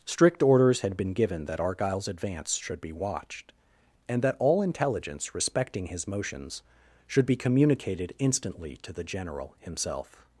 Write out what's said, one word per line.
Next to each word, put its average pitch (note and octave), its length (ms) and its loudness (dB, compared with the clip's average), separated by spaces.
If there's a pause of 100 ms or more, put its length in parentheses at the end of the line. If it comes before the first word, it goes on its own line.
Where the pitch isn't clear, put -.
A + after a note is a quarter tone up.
Strict - 360 6
orders B2+ 400 8
had G2 160 -2
been F#2 160 -2
given F2+ 320 0
that D#2+ 140 -4
Argyle's F#2+ 480 -2
advance F2+ 480 -6
should - 260 -8
be D#2+ 100 -10
watched, E2 600 -8 (580)
and A#2+ 140 0
that C3 160 2
all D#3 220 4
intelligence C3+ 720 -4
respecting G2+ 520 -2
his F2 200 -8
motions F#2+ 560 -8 (420)
should C3 200 2
be B2+ 100 2
communicated B2+ 840 2
instantly F2 600 -2
to - 140 -14
the F2 120 -8
General E2 560 -8
himself. - 680 -8 (160)